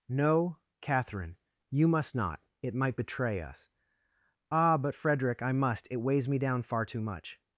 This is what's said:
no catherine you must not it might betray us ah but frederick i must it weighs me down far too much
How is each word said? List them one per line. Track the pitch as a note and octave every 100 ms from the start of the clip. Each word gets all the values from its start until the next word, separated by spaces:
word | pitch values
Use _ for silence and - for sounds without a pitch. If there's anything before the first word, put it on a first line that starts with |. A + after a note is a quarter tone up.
| -
no | C3 D3 D#3+ F3 E3 _ _
catherine | - C3+ - G2+ E2+ F2 _ _ _
you | C3+ E3
must | D#3+ C#3
not | B2 F#2 D2+ _ _
it | B2+
might | A#2+ C3 B2
betray | A2+ - A#2+ G2
us | D2 - - _ _ _ _ _ _ _ _
ah | D#3+ E3 D#3
but | C#3
frederick | - D#3 C#3+ B2+ A#2+
i | B2+
must | C3 C3 A2 -
it | B2+
weighs | B2 C#3 B2
me | C#3
down | C3+ B2+
far | A2+ A2+
too | A2 A#2
much | G#2+ E2+ - - _